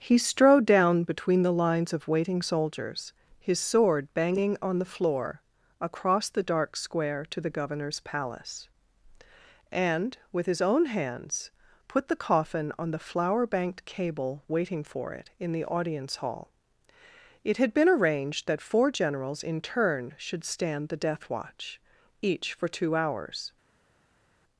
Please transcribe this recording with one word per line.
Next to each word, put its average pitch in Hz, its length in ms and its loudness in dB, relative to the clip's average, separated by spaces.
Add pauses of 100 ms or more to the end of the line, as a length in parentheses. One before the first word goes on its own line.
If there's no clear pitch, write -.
He 240 140 6
strode 269 480 6
down 175 380 6
between 185 400 2
the 180 100 4
lines 170 400 2
of 156 140 -6
waiting 165 340 0
soldiers, 156 720 -4 (260)
his 180 220 -2
sword 170 540 4
banging 190 480 0
on 185 180 0
the 185 140 -4
floor, 147 480 -2 (400)
across 185 480 0
the 202 140 -2
dark 165 340 -2
square 147 480 -4
to - 160 -8
the 165 80 -4
Governor's 147 500 -6
palace; - 720 -8 (1040)
and, 180 440 0 (140)
with 175 160 -2
his 180 140 0
own 233 240 4
hands, 151 680 -6 (380)
put - 180 0
the 330 80 -2
coffin 156 640 0
on 165 120 -4
the 156 140 -6
flower 190 400 0
banked 180 400 -4
cable 147 640 -4
waiting 160 380 -2
for - 280 -8
it - 240 -14
in 170 140 -4
the 165 140 -2
audience 160 500 -4
hall. - 340 -8 (920)
It 208 140 0
had 240 160 2
been 320 160 6
arranged 156 580 2
that 156 140 0
four 254 320 2
generals 143 500 -2
in 160 180 -4
turn 151 560 -2
should - 280 -10
stand 151 420 -4
the 160 100 -6
death 156 320 -4
watch, - 520 -8 (400)
each - 320 -2
for - 160 -4
two 160 260 -2
hours. 143 560 -4 (1080)